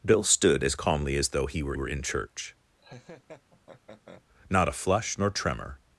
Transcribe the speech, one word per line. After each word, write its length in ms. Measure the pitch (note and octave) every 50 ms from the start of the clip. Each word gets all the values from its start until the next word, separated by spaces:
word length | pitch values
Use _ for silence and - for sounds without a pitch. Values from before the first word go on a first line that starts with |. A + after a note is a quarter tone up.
| -
Bill 200 | G2+ G#2+ G2+ G#2
stood 400 | - - - - F2+ C#2+ C#2 -
as 100 | C#2 -
calmly 400 | - - F#2 D#2 D2 C#2+ C#2 C#2
as 140 | C#2+ C2 -
though 160 | - C#2+ C2+
he 160 | B1+ - E2
were 140 | C#2+ C#2
were 140 | C2+ C2+ C2+
in 160 | B1+ D2 C#2
church. 520 | C#2 - - B1 G1+ - _ - - - _ _ _ _ _ _ _ - - B2 _ - E3 C3+ _ _ D#3+ C#3 _ _ _ _ _ - - _ _ - G#2+ G#2+ _ - F#2 - _ _ _ _ - -
Not 180 | - F#2 F2 D2+
a 40 |
flush 440 | C#2 - - F#2 F#2 A2 - - -
nor 140 | - G2 G2+
tremor. 480 | G2 - - - C2 A1 G1+ - C#2 - _ _ _